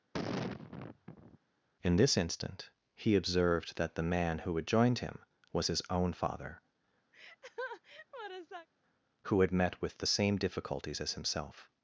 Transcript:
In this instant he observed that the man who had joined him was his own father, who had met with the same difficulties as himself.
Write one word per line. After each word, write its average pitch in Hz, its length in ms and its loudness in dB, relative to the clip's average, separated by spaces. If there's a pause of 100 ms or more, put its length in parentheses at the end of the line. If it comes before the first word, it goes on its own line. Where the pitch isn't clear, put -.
(1800)
In 87 140 6
this 82 200 6
instant - 520 -4 (260)
he 107 200 2
observed 87 640 2
that 85 180 -2
the 82 80 -2
man 85 360 0
who 87 160 -2
had 80 120 -2
joined 117 320 4
him - 200 -8 (340)
was 85 140 0
his 82 220 -2
own 90 240 2
father, - 480 -6 (2500)
who 98 180 2
had 90 100 4
met 90 300 0
with - 160 -6
the - 100 -4
same 101 320 2
difficulties 76 600 -4
as 78 140 -6
himself. - 560 -8 (140)